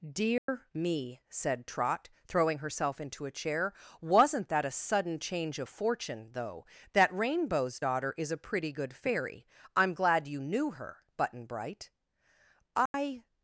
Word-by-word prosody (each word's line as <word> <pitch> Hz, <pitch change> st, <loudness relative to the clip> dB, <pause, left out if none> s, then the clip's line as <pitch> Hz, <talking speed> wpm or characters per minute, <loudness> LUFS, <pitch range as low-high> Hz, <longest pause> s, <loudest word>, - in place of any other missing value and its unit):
"Dear 225 Hz, -, -1 dB
me," 155 Hz, -6 st, -2 dB
said 120 Hz, -1 st, -2 dB
Trot, 120 Hz, -, -1 dB, 0.2 s
throwing 160 Hz, -4 st, +3 dB
herself 145 Hz, -1 st, -2 dB
into 145 Hz, -1 st, -7 dB
a 135 Hz, -, -11 dB
chair, 165 Hz, +5 st, 0 dB, 0.3 s
"wasn't 215 Hz, -, +6 dB
that 150 Hz, -2 st, +2 dB
a 135 Hz, -, -3 dB
sudden 175 Hz, -2 st, +1 dB
change 160 Hz, -2 st, -3 dB
of 130 Hz, -, -5 dB
fortune, 205 Hz, -, -3 dB
though? 120 Hz, -1 st, -7 dB, 0.3 s
That 185 Hz, -2 st, +8 dB
Rainbow's 220 Hz, -, +1 dB
Daughter 135 Hz, 0 st, 0 dB
is 160 Hz, -1 st, -2 dB
a 165 Hz, -, -1 dB
pretty 160 Hz, -1 st, -3 dB
good 140 Hz, -3 st, -4 dB
fairy. 240 Hz, -, -2 dB, 0.3 s
I'm 190 Hz, -1 st, +6 dB
glad 165 Hz, -4 st, +4 dB
you 145 Hz, -1 st, -6 dB
knew 230 Hz, -, 0 dB
her, -, -, -12 dB
Button -, -, -2 dB
Bright." -, -, -8 dB, 0.8 s
"I 265 Hz, -1 st, 0 dB
160 Hz, 145 wpm, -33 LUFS, 140-210 Hz, 0.8 s, That